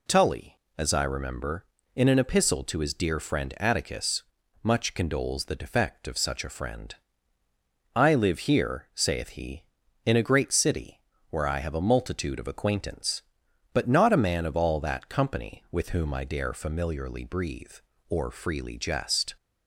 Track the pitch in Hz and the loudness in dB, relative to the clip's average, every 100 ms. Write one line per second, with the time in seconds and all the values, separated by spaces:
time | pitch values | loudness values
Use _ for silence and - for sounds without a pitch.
0 | - 190 151 64 - _ _ - 76 76 | 4 4 4 2 -10 _ _ -4 0 2
1 | 69 67 67 64 69 85 _ _ _ - | 2 -2 -4 -4 -4 -6 _ _ _ 2
2 | 127 131 123 196 - 67 67 80 73 - | 4 6 4 2 2 0 -2 -4 -4 -2
3 | 82 78 - 76 67 - 107 92 - - | 0 0 -2 -4 -4 -2 0 0 -4 -6
4 | - - _ _ _ _ 107 117 - - | -4 -6 _ _ _ _ 0 2 0 -2
5 | 85 73 64 69 - - - 120 92 _ | -2 -2 -4 -4 -6 -8 -2 0 0 _
6 | 69 - - 60 - - 64 57 53 - | -10 -4 -4 -4 -10 -8 -10 -8 -14 -18
7 | _ _ _ _ _ _ _ _ _ 117 | _ _ _ _ _ _ _ _ _ 4
8 | 147 143 101 80 - 143 60 64 - - | 4 6 4 2 2 2 2 -4 -10 -2
9 | - 64 57 - 62 67 _ _ _ _ | 0 0 -4 -10 -10 -12 _ _ _ _
10 | - 117 110 135 - - 156 127 58 _ | 0 2 4 2 4 2 2 -2 -8 _
11 | _ _ _ 80 73 69 76 78 98 127 | _ _ _ -2 0 -2 -2 -2 2 2
12 | - 90 73 64 62 - 104 101 - - | 2 -4 -4 -4 -6 -2 -2 -2 -4 -8
13 | - - _ _ _ _ _ - 123 143 | -6 -6 _ _ _ _ _ 0 4 6
14 | 226 196 95 85 82 82 82 78 73 65 | 6 6 4 2 0 2 2 2 -2 -4
15 | - - 139 - 55 - _ 87 - 90 | -4 -2 0 -2 -8 -14 _ -4 -2 -2
16 | 78 67 69 73 64 - 78 80 85 73 | 0 -4 -4 -4 -4 -4 -4 -2 -2 -4
17 | 65 60 62 90 85 60 - - _ _ | -6 -8 -6 -4 -4 -6 -14 -20 _ _
18 | _ 85 64 - - 73 60 58 - 73 | _ -4 -4 -6 -4 -4 -6 -6 -4 -4
19 | - - - - _ _ | -2 -2 -4 -10 _ _